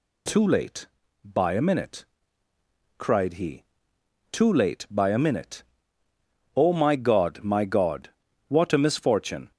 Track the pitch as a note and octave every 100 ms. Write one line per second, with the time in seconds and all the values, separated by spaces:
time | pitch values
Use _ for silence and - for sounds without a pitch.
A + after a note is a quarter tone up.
0 | _ _ - G#3 G3+ G#2+ - - - _
1 | _ _ G#2 G2+ F2 F#2+ E3+ D#3+ - -
2 | _ _ _ _ _ _ _ _ _ _
3 | - G#2+ F#2 F2 E2+ C2 _ _ _ _
4 | _ _ _ - A3+ E3 F#2 - - G#2
5 | G2 A2 D#3 G2+ - - _ _ _ _
6 | _ _ _ _ _ - E3 F3 D3 C#3+
7 | A#2+ G#2 E2+ - G2+ G#2 G2+ G2+ F2 C#2+
8 | - _ _ _ _ C#3+ E3+ C#3+ D3+ -
9 | C#3 G#2 - D#2 B1+